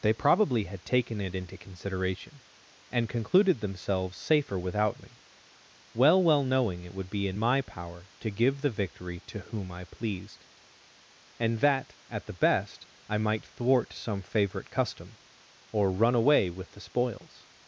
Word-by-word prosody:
They 110 Hz, 0 st, +4 dB
probably 130 Hz, -, +3 dB
had 100 Hz, -3 st, -9 dB
taken 120 Hz, -4 st, 0 dB
it 95 Hz, -1 st, -4 dB
into 90 Hz, -1 st, -6 dB
consideration, 95 Hz, -, -5 dB, 0.5 s
and 120 Hz, -2 st, +1 dB
concluded 160 Hz, -, +3 dB
themselves 95 Hz, -2 st, -3 dB
safer 145 Hz, -11 st, +1 dB
without 105 Hz, +4 st, 0 dB
me; -, -, -19 dB, 0.7 s
well 155 Hz, +11 st, +6 dB
well 150 Hz, -4 st, +5 dB
knowing 125 Hz, -9 st, +1 dB
it 90 Hz, -, -11 dB
would 95 Hz, -1 st, -6 dB
be 100 Hz, -1 st, -1 dB
in 95 Hz, +2 st, -4 dB
my 120 Hz, +5 st, +3 dB
power 85 Hz, -4 st, -11 dB
to 110 Hz, -, -2 dB
give 130 Hz, +7 st, +2 dB
the 145 Hz, -2 st, +1 dB
victory 90 Hz, -4 st, -5 dB
to -, -, -7 dB
whom 95 Hz, -5 st, -6 dB
I 90 Hz, +1 st, -8 dB
pleased; 100 Hz, 0 st, -7 dB, 0.9 s
and 115 Hz, -1 st, 0 dB
that, 135 Hz, 0 st, +2 dB
at -, -, -6 dB
the -, -, -6 dB
best, -, -, +1 dB, 0.2 s
I 105 Hz, -, +1 dB
might 110 Hz, 0 st, 0 dB
thwart 125 Hz, 0 st, +1 dB
some 105 Hz, -4 st, -4 dB
favourite 100 Hz, 0 st, -1 dB
custom, -, -, -3 dB, 0.6 s
or 100 Hz, -3 st, +3 dB
run 115 Hz, +6 st, +3 dB
away 120 Hz, -4 st, +5 dB
with 95 Hz, +2 st, -9 dB
the 100 Hz, -, -15 dB
spoils. 120 Hz, 0 st, -4 dB
105 Hz, 160 wpm, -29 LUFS, 95-125 Hz, 0.9 s, well